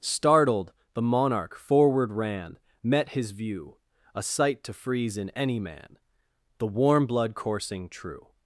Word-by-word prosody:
Startled, 145 - +4 0.2
the 115 - -3
monarch 120 -5 +1
forward 140 -4 +4
ran, 105 -5 -5 0.2
met 145 +6 +2
his 125 -8 -4
view 105 -1 -9 0.4
A - - -5
sight 140 -5 +1
to - - -10
freeze 120 -4 -3
in 100 -2 -6
any 130 -3 -2
man 80 -8 -12 0.6
The 110 - -2
warm 140 +7 +4
blood 120 -3 -1
coursing 100 -3 -5
true. - - -14
115 Hz, 140 wpm, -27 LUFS, 105-135 Hz, 0.6 s, Startled